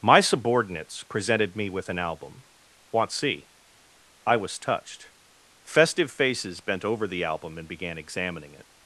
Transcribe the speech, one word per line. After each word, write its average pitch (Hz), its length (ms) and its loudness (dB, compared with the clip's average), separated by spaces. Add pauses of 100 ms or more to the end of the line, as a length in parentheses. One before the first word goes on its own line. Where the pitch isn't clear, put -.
My 123 160 10
subordinates 117 840 0
presented 104 520 0
me 104 140 -4
with 92 180 -6
an 90 120 -4
album... 82 440 -8 (480)
want 113 200 2
see! 95 380 -4 (760)
I 117 100 6
was 98 220 -4
touched." - 540 -6 (520)
Festive 160 460 4
faces 120 500 -2
bent 95 240 -4
over 107 240 -2
the 90 160 -4
album 80 360 -6
and 80 80 -12
began 80 320 -10
examining 78 560 -8
it. - 100 -20 (200)